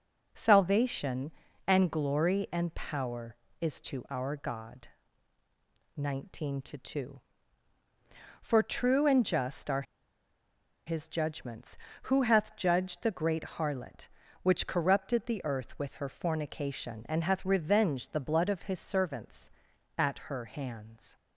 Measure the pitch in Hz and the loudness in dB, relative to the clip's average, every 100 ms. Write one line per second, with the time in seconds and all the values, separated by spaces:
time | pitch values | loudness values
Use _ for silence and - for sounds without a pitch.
0 | _ _ _ - - 202 175 202 247 - | _ _ _ -2 8 8 8 2 2 0
1 | 139 127 143 - _ _ - 190 185 156 | -2 -2 -4 -10 _ _ 4 4 6 2
2 | 143 147 170 196 - 170 170 - - 143 | 2 2 2 2 -2 -2 -2 -4 -4 -2
3 | 127 120 117 - _ _ 165 - - 131 | -2 -4 -8 -14 _ _ -4 -4 -8 -8
4 | - 127 131 147 143 117 110 123 - _ | -6 -4 -4 -4 -6 -6 -10 -16 -20 _
5 | _ _ _ _ _ _ _ _ _ - | _ _ _ _ _ _ _ _ _ -4
6 | 143 135 - - 147 139 - 147 - 151 | -2 -4 -6 -6 -4 -4 -6 -12 -8 -6
7 | 127 - _ _ _ _ _ _ _ _ | -6 -12 _ _ _ _ _ _ _ _
8 | _ - - - - 226 208 - 247 269 | _ -20 -20 -20 2 2 2 0 2 4
9 | 294 262 226 156 127 - - 135 - _ | 6 4 4 0 0 -4 -4 -4 -4 _
10 | _ _ _ _ _ _ _ _ - 160 | _ _ _ _ _ _ _ _ -8 -6
11 | - - 156 151 123 117 - - - - | -4 -2 -2 -4 -10 -10 -14 -16 -16 -16
12 | - 269 233 220 - - 180 175 185 - | 0 2 6 4 2 -2 2 2 0 -2
13 | 226 - 160 160 - - 156 135 - - | -4 0 0 0 -4 -4 -2 -2 -8 -14
14 | - - - - 185 180 - 180 165 196 | -20 -20 -20 0 2 2 2 0 4 2
15 | - 240 - 226 - 135 - - 139 - | 4 -2 0 -4 -2 -2 -4 -6 -6 -4
16 | 139 - 170 160 147 - 143 - - 110 | -8 -2 -2 0 -4 -4 -4 -4 -8 -8
17 | - 160 165 190 185 190 156 208 202 131 | -2 -2 0 0 2 0 4 4 4 0
18 | - 151 135 156 175 196 - 185 - 190 | -2 -4 2 2 2 -2 -4 -6 -2 0
19 | 180 127 - - - - _ _ _ - | 0 -4 -8 -14 -14 -18 _ _ _ -2
20 | 143 - - 135 117 - 131 113 107 113 | -2 -2 -6 -6 -6 -6 -6 -8 -12 -12
21 | - - _ | -14 -14 _